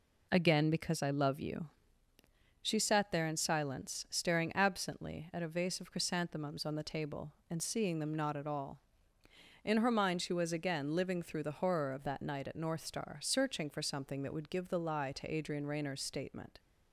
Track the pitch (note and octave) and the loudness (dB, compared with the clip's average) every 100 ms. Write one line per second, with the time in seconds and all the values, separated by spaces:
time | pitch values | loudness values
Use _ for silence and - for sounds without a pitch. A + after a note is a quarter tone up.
0 | _ _ _ F#3 E3 D3+ D#3 D#3+ - D#3+ | _ _ _ 6 8 6 6 2 2 0
1 | C#3 C#3+ C#3 C#3+ - - D3+ _ _ _ | 2 4 2 2 -4 -4 -8 _ _ _
2 | _ - _ _ _ _ - A3 - G#3 | _ -20 _ _ _ _ -2 0 4 4
3 | G3 E3+ D#3+ D#3 - D#3+ D3 C3 G3+ - | 4 0 2 0 2 2 2 -4 -6 -8
4 | - - - E3+ E3 - G3 F#3 - - | -4 -2 2 2 2 4 4 2 -8 -6
5 | D#3+ D#3+ D#3+ F3 E3 E3 F3+ - F3+ F3+ | -8 -8 -8 -6 -2 0 0 -2 -6 -4
6 | - F3+ E3+ D#3 D3 D3+ D#3 D3+ D#3 D#3+ | 0 0 -2 -4 -6 -4 -4 -4 -4 -4
7 | D3+ D3+ D3 - _ E3 - A#3 G3+ D#3+ | -4 -4 -8 -12 _ -4 -2 0 0 0
8 | D3+ D#3 D3+ D3 D3+ D3 C#3 C#3+ _ _ | 0 0 0 -2 -4 -4 -4 -10 _ _
9 | _ _ - - - - - A3 A#3+ A3+ | _ _ -20 -20 -20 -8 2 4 4 4
10 | F#3+ F3 - F3 E3+ E3+ F#3 E3 C#3 E3 | 4 2 0 0 0 0 0 0 2 0
11 | F#3 F3+ - D#3 D3+ C#3+ F#3 F3 C#3 C3+ | 2 -2 -2 -4 -4 0 2 2 0 -2
12 | C#3+ C3+ D3+ C#3+ C#3 - D#3+ D#3+ - - | -4 -4 -4 -4 -4 -4 -4 -4 -4 -8
13 | - D3 - C4 C4+ - D3+ D#3 D3+ C#3+ | -8 -6 0 2 2 0 -4 -4 -4 -4
14 | C3+ C#3 C#3 D#3+ D3+ F#3 F3+ F3+ E3 D3+ | -4 -4 -4 -4 -4 -4 -2 -2 0 -2
15 | C3+ C#3+ - D#3 D3 D3 C#3+ D3 D3 C3 | -2 -4 -4 -4 -2 -4 -2 -2 -2 -4
16 | - D3+ C3 - - - _ _ _ | -4 -4 -6 -10 -14 -18 _ _ _